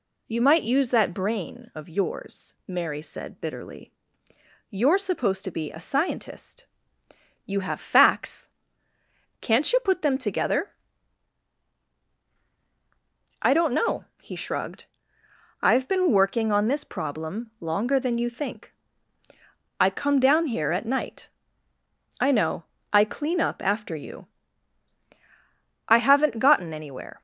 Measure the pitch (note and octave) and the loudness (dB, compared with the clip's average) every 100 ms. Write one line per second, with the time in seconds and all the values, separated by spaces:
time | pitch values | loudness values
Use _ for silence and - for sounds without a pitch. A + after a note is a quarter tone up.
0 | _ _ _ A#3 B3+ D#4+ G#3+ C4 B3+ A#3+ | _ _ _ 2 4 4 4 0 2 2
1 | G3 F3 F#3+ A3+ E3+ - - - E3 E3 | 0 -2 -2 -2 -4 -10 -12 -12 -4 -2
2 | E3+ C#2+ - - - - - F3+ E3+ D3 | -2 -4 -6 -6 -6 -8 -6 -4 -4 -4
3 | D#3+ - - F3+ D#3+ B2 F#2 D2 - _ | -4 -4 -6 -6 -6 -6 -10 -12 -14 _
4 | _ _ _ _ _ _ _ F#3+ B3 F#4+ | _ _ _ _ _ _ _ 0 2 2
5 | - F4+ A3 F#3+ G3 E3 D#3 - - C4+ | 0 0 0 0 -4 -4 -6 -6 -2 0
6 | F#4 G#3 - - - - - _ _ _ | 0 -4 -8 -10 -10 -10 -20 _ _ _
7 | _ - _ _ - G3 F#3 D3+ - B3 | _ -20 _ _ -4 -4 -2 -6 2 6
8 | A#3 G#3+ - - - _ _ _ _ _ | 6 2 -4 -6 -8 _ _ _ _ _
9 | _ _ _ _ - A#3 D#4 B4+ - F#4 | _ _ _ _ 0 0 2 0 2 0
10 | D4 C4 G#3 E3 D#3 A3+ G4+ _ _ _ | 0 0 -2 -2 0 0 -2 _ _ _
11 | _ _ _ _ _ _ _ _ _ _ | _ _ _ _ _ _ _ _ _ _
12 | _ _ _ _ _ _ _ _ _ _ | _ _ _ _ _ _ _ _ _ _
13 | _ _ _ _ A#3 D4 E4 C4 A4+ C3+ | _ _ _ _ 2 2 2 0 -2 -4
14 | - _ - F3+ - C#3+ - F#3 - _ | -8 _ -12 -8 -4 -4 -4 -10 -20 _
15 | _ _ _ _ _ _ E3+ A#3+ C4 F#4+ | _ _ _ _ _ _ 2 2 0 0
16 | F#4 G3+ G3 A#3 A3 G#3 G#3+ C#4+ - - | 4 4 2 0 0 2 2 -2 -4 -6
17 | D3+ D3+ D#3+ G3+ A3+ _ D#3+ E3+ B3 C4+ | -6 -4 -6 -6 -10 _ -4 -2 2 0
18 | B3 A#3 A#3+ A#3 C#4 A3+ - _ _ _ | 0 -2 -2 -4 -8 -8 -18 _ _ _
19 | _ _ _ _ - _ _ _ F#3+ - | _ _ _ _ -20 _ _ _ 0 2
20 | C#4+ C#4+ C4 D#4 D#4+ A3+ D3+ E3+ - B3+ | 0 4 4 4 2 0 0 -2 -2 -4
21 | - - - _ _ _ _ _ _ _ | -4 -10 -18 _ _ _ _ _ _ _
22 | _ _ C4+ B3 D#3+ E3+ _ _ _ G#3 | _ _ 2 2 0 -2 _ _ _ 2
23 | G#3+ - D4 F4 D#3+ - - G#3+ - D#3+ | 2 0 -2 0 -2 -2 -2 -2 -4 -8
24 | C#3+ - E3+ _ _ _ _ _ _ _ | -8 -12 -14 _ _ _ _ _ _ _
25 | _ _ _ _ _ _ _ _ - A#3 | _ _ _ _ _ _ _ _ 2 2
26 | A3+ C#4 D4 A3 C4 D4+ E3 D#3 D3+ C3 | 6 4 4 2 2 2 0 -8 -8 -10
27 | - - | -10 -12